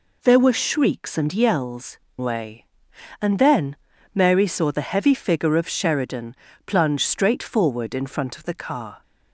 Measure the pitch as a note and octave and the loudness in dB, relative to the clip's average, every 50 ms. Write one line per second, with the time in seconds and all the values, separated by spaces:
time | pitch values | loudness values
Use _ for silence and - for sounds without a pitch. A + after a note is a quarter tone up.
0 | _ _ _ _ _ B3+ A#3+ B3+ B3 C4 A#3 - - - - D4+ C#4+ G3 C3+ - | _ _ _ _ _ 4 6 6 6 4 2 2 -4 -4 0 2 2 2 2 -2
1 | - - - E3 D3 D3+ E3+ G#3 A#3+ A#3 F#3+ C#3+ B2+ B2 A#2+ B2 - - - _ | -8 -6 -4 -2 -2 -2 0 2 2 2 2 0 -2 -6 -10 -12 -14 -16 -20 _
2 | _ _ _ - B2+ B2 A#2 A#2 A2 A2 G#2+ A2+ _ _ _ _ _ _ _ - | _ _ _ -6 -4 -4 -4 -4 -6 -10 -14 -18 _ _ _ _ _ _ _ -20
3 | - - - _ G#3+ G3+ G3+ F#3+ B3+ D4 D4 G3+ C#3+ C#3 D3 _ _ _ _ _ | -20 -20 -10 _ -2 -2 2 4 4 4 4 2 0 -4 -8 _ _ _ _ _
4 | _ _ _ F#3+ F#3 F3+ F#3 F#3 G#3 F3+ - - E3+ D3 C#3+ D3+ C#3 - - G3 | _ _ _ 2 4 4 4 4 2 0 0 -2 -2 0 0 -2 -6 -2 -4 0
5 | F#3+ C#4+ C4+ - - - E3+ D#3 - D#3 D3+ E3 E3+ - - - - E3 D#3 C#3 | 2 2 2 2 0 -2 0 0 2 2 2 0 0 -2 -6 -2 -2 0 0 0
6 | B2+ A#2 - A#2+ A2+ A#2 B2 _ _ - - _ _ - - F#3 D#3+ D3 D3 C3+ | -2 -4 -6 -10 -10 -10 -14 _ _ -20 -20 _ _ 0 2 2 2 2 2 0
7 | - - - - G3 G3+ - - - - - A#3 F#3 D3 A#2 B2 A#2 A2 - C3 | -2 -4 -2 0 0 0 0 -2 -6 -4 0 0 2 2 0 -2 -6 -4 -4 -6
8 | C3+ C3+ - - C3+ B2+ - - - - E3+ - - - D3 B2 A#2 G#2 - - | -6 -4 -4 -6 -6 -6 -8 -10 -10 -10 -10 -8 -8 -10 -8 -8 -10 -12 -14 -18
9 | _ _ _ _ _ _ | _ _ _ _ _ _